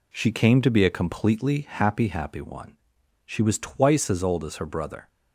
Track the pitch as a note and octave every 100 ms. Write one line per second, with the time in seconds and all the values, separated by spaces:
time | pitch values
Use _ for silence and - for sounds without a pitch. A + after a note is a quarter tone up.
0 | _ - A2+ - A2 C3 B2+ A2 F#2 -
1 | E2+ - G#2 A2 C3 C#3+ C#3+ - G#2 G#2
2 | A2 D#2+ D2 D2+ D2 C2+ - _ _ _
3 | _ _ _ - A2 G2+ - - C3+ D3+
4 | - F2+ F#2 F2 D#2 - D#2 D#2+ D2+ -
5 | - _ _